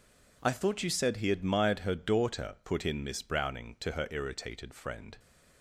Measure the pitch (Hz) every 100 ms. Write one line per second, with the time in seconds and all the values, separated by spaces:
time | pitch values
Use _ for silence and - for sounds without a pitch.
0 | _ _ - - 127 127 190 208 180 -
1 | 127 110 104 95 92 98 107 101 95 87
2 | 92 110 117 - 55 - - 85 82 73
3 | 69 64 - 76 69 64 58 57 92 80
4 | 73 76 69 64 - 58 65 - 67 60
5 | 50 - _ _ _ _